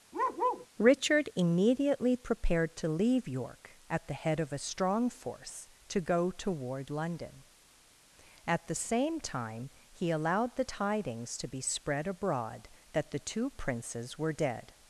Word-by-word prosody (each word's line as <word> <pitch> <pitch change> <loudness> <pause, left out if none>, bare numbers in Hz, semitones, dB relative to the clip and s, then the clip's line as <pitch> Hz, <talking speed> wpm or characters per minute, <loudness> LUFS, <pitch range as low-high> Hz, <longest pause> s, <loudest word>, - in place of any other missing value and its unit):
Richard 285 +6 +7
immediately 245 +9 +4
prepared 170 -9 0
to 170 - -2
leave 225 +10 +3
York, 130 -4 -8
at 165 -1 -2
the 145 - -5
head 155 +2 0
of 160 -3 -2
a 140 - -3
strong 195 - +1
force, 240 - -10 0.2
to 205 - +1
go 175 +1 +2
toward 135 - -5
London. 150 -3 -5 1.0
At 170 0 +1
the 165 - -3
same 280 - +1
time, 120 - -6 0.2
he 175 -3 -1
allowed 185 +10 +1
the 260 - +2
tidings 200 - -2
to - - -5
be 135 -1 -9
spread 145 +4 0
abroad 180 - -3 0.2
that 155 -1 -1
the 145 - -3
two 245 +5 -3
princes 120 - -6
were 160 +1 0
dead. 145 -6 -2
165 Hz, 140 wpm, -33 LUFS, 140-220 Hz, 1.0 s, Richard